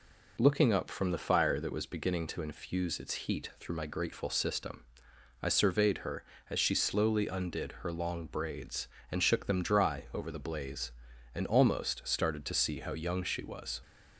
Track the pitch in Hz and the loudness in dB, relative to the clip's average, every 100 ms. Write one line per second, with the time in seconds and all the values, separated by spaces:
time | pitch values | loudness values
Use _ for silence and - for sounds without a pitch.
0 | - - - - 123 139 131 98 - - | -20 -20 -14 4 4 6 6 6 0 0
1 | 92 85 - 90 78 71 76 78 - 80 | 0 0 4 6 6 2 0 -4 -4 -2
2 | 92 87 80 - 78 - - 90 90 - | 0 0 -2 -4 -6 -8 -4 -2 -2 -4
3 | - - - 82 - - - 82 76 80 | -6 -6 -4 -4 -4 -14 -6 -4 -4 -4
4 | 85 - 73 - 85 - - - - - | -4 -4 -4 -2 -2 -4 -8 -10 -16 -20
5 | - - - _ - - 98 90 104 92 | -20 -20 -20 _ 0 4 4 6 4 2
6 | - 71 - - - - - 95 - 101 | -4 -6 -10 -20 -6 -2 0 0 2 2
7 | 110 107 104 95 90 82 76 - 87 85 | 4 2 0 0 -2 -2 -4 -6 -6 -2
8 | 85 85 82 78 80 71 57 - - - | -2 -2 -4 -4 -4 -4 -6 -8 -8 -14
9 | - 90 - 113 - 92 87 104 87 71 | -6 0 2 2 2 0 4 4 4 0
10 | - - 80 76 80 78 69 69 - - | -6 -6 -6 -6 -4 -4 -4 -6 -10 -10
11 | - - - - 95 120 123 65 - - | -18 -18 -10 -4 2 6 6 4 -2 -6
12 | - - 82 76 71 87 - 71 80 80 | -6 0 0 0 -4 -2 -2 -2 -4 -4
13 | 82 92 87 - - - - - - - | -2 -2 -2 -6 -6 -10 -8 -10 -12 -20
14 | - | -20